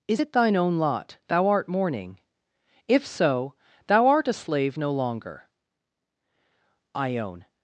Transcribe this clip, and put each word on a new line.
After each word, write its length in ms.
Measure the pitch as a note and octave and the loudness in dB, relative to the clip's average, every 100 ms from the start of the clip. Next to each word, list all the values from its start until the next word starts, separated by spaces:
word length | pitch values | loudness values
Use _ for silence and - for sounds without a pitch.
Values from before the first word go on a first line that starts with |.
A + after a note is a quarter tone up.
| - | -2
Is 160 | A3+ | -2
it 140 | D4+ | 0
thine 220 | B3 A#3 | 2 2
own 220 | F#3+ F3+ E3+ | 2 2 0
lot 400 | D#3 A#2 - - _ | 0 -2 -8 -20 _
thou 200 | E3+ F#3+ | 0 2
art 200 | G3+ - | 0 -2
mourning? 520 | F#3 F#3+ A#2+ F#2 F#2 _ _ _ _ _ _ - | -4 -2 -4 -10 -16 _ _ _ _ _ _ 0
If 180 | C4+ | 0
so, 500 | - - D#3+ B2+ C3+ _ _ _ - | 0 0 2 2 -4 _ _ _ 2
thou 200 | G#3 B3+ | 4 6
art 200 | D4 D4 | 4 0
a 60 | |
slave 460 | G#3+ - D3 C#3 C#3+ | -6 -2 0 0 -2
no 140 | D3 | -4
longer. 560 | C#3 B2+ A2+ - D2 _ _ _ _ _ _ _ _ _ _ _ _ _ _ _ | -2 -2 -4 -10 -16 _ _ _ _ _ _ _ _ _ _ _ _ _ _ _
Ione. 500 | - C3+ A#2+ G#2 F2 - _ | -6 -4 -4 -6 -10 -20 _